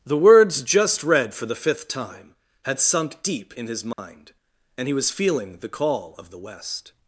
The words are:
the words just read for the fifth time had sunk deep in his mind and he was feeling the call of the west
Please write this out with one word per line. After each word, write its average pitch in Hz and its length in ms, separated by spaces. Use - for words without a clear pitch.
the 143 140
words 185 460
just 202 400
read 143 320
for 120 100
the 113 100
fifth - 320
time 95 460
had 135 140
sunk 160 420
deep 135 360
in 117 100
his 110 160
mind 90 480
and 127 100
he 143 80
was 135 160
feeling 123 480
the 113 100
call 143 500
of 87 120
the 92 80
west - 540